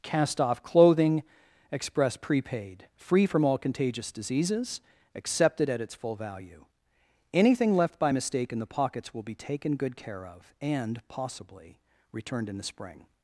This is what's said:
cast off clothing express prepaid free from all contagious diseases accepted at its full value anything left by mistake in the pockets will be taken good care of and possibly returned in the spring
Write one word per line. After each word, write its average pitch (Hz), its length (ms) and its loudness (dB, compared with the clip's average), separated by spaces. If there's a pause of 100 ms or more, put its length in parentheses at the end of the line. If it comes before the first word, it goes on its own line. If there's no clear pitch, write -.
cast - 400 0
off 120 220 0
clothing 160 600 6 (480)
express 139 460 -2
prepaid 107 800 -4
free 196 300 4
from 156 200 2
all 135 120 2
contagious 127 540 -4
diseases 175 680 -4 (340)
accepted - 540 0
at 120 120 -4
its 110 140 -10
full 113 200 -8
value 95 500 -14 (680)
anything 220 420 4
left 170 220 2
by 147 140 2
mistake 127 420 -2
in 117 80 -4
the 110 60 -6
pockets - 480 -6
will 113 80 -8
be 110 140 -10
taken 143 400 -4
good 131 200 -6
care 95 300 -12
of 87 340 -20
and 123 480 -4
possibly 92 720 -12 (320)
returned 113 380 -6
in 98 80 -8
the 95 60 -10
spring - 420 -14 (180)